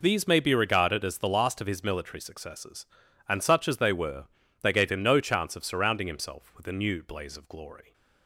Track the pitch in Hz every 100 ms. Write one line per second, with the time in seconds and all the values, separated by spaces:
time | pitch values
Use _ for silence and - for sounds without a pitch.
0 | 170 208 - 165 147 127 104 95 87 104
1 | 95 - 101 101 123 - 101 92 101 90
2 | - 90 - - 85 78 - - - _
3 | _ _ - 98 - 160 - 127 110 90
4 | 78 69 73 _ _ _ 104 104 98 95
5 | 110 139 - 101 80 85 - 90 104 107
6 | 92 73 - 71 _ - - 95 104 87
7 | - 76 73 76 76 80 76 - - _
8 | _ _